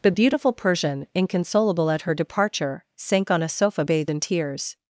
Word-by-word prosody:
The 200 - +7
beautiful 260 +6 +3
Persian, 165 - -1
inconsolable 185 -1 +1
at 155 0 0
her 170 -2 -1
departure, 165 -4 -2
sank 195 -1 0
on 175 -2 +3
a 160 - -3
sofa 200 -3 +1
bathed 155 0 0
in 150 -1 -2
tears. 160 -6 -3
175 Hz, 170 wpm, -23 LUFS, 155-200 Hz, -, The